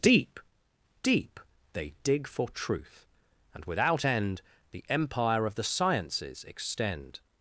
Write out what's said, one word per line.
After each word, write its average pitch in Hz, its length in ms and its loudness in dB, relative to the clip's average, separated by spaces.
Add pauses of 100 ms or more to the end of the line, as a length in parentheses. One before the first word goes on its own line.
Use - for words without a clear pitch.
Deep, 208 380 6 (640)
deep 226 360 0 (340)
they 76 280 -6
dig 139 240 2
for 123 240 -4
truth, - 560 -6 (480)
and - 120 -16
without 139 420 0
end 104 360 0 (300)
The - 180 -12
empire 120 580 0
of 107 80 -2
the 113 80 -4
sciences 101 840 -2
extend. 76 760 -6 (200)